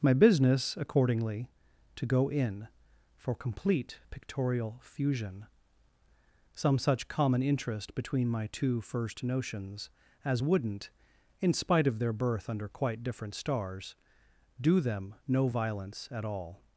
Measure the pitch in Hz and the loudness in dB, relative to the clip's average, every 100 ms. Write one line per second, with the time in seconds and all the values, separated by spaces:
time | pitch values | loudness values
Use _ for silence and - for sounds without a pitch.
0 | 143 131 220 170 127 131 - - - 147 | 6 8 8 8 6 4 -2 -6 0 2
1 | 131 117 113 104 123 _ _ _ _ - | 2 0 -2 -6 -10 _ _ _ _ -10
2 | 120 127 139 147 123 98 110 _ _ _ | 0 0 0 0 -2 -4 -12 _ _ _
3 | _ _ - 120 123 - 196 170 - - | _ _ -6 -4 -6 -2 0 0 -2 -16
4 | - - - - 127 123 110 120 - - | -16 -16 -10 -4 -2 -2 -4 -8 -16 -4
5 | 143 131 104 95 110 _ _ _ _ _ | -2 -2 -6 -10 -18 _ _ _ _ _
6 | _ _ _ _ _ - 151 135 - 127 | _ _ _ _ _ -2 2 4 2 0
7 | - - 139 123 135 139 - 107 - - | -2 0 2 2 0 -2 -2 -6 -6 -8
8 | - 135 120 117 107 - 135 120 - 123 | -4 -2 0 -2 -6 -4 -2 -2 -4 -4
9 | 113 - 123 131 123 104 98 101 - _ | -4 -4 -4 -4 -4 -8 -10 -12 -14 _
10 | _ _ 143 123 143 180 117 101 - _ | _ _ -4 -2 2 2 0 -6 -10 _
11 | _ _ _ _ 185 - - 170 143 110 | _ _ _ _ 0 2 2 4 4 2
12 | 120 107 127 113 - 107 104 - 127 110 | -2 0 0 0 -2 -6 -6 -2 -2 -2
13 | 120 - 107 - - 131 95 95 - - | -6 -6 -8 -6 -2 -2 -2 -8 -12 -20
14 | _ _ _ _ _ - 135 185 127 101 | _ _ _ _ _ 0 4 4 2 -2
15 | 95 107 - 131 131 117 110 104 95 - | -6 -10 0 2 4 2 0 -2 -6 -12
16 | - 120 107 101 85 90 _ | -10 -6 -4 -6 -8 -14 _